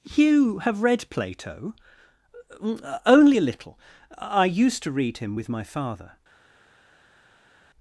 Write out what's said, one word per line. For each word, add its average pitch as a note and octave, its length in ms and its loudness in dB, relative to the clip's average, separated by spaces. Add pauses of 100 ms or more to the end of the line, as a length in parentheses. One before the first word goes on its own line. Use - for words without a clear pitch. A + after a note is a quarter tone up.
You D4 540 2
have G3+ 240 -4
read A#3+ 300 0
Plato?'' G2+ 640 -10 (1300)
Only C#4+ 320 8
a F3+ 120 2
little. - 300 -10 (400)
I G3+ 280 0
used G#3+ 380 0
to D3 100 -6
read C3 240 -2
him G#2 180 -8
with A2 160 -8
my A2+ 140 -6
father.' G#2+ 560 -10 (1600)